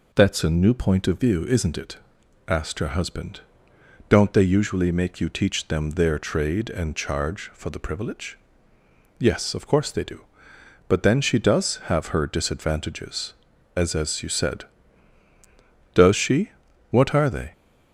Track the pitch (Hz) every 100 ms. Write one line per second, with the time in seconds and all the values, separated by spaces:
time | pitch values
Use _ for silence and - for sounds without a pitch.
0 | _ - 98 - 82 82 95 123 - 95
1 | 95 85 127 87 - 123 85 71 - -
2 | _ _ _ _ - 82 76 - 76 85
3 | 85 - 87 - _ _ _ _ - -
4 | - 104 101 110 92 98 104 95 90 87
5 | 90 - 82 - 98 - - 78 76 78
6 | 82 78 - 98 76 92 117 - 80 78
7 | - 71 73 104 - - - - - 80
8 | 120 - - - _ _ _ _ _ _
9 | _ _ 113 90 - - - 147 - -
10 | - - _ _ - - - - _ 92
11 | 101 123 - 120 101 147 - - - 85
12 | - 85 71 80 - 76 78 78 82 -
13 | - - - - _ _ _ - 85 80
14 | 78 - - - 76 - - _ _ _
15 | _ _ _ _ _ _ _ _ _ -
16 | 90 104 - 135 214 _ _ _ _ 110
17 | 135 147 147 71 64 _ _ _ _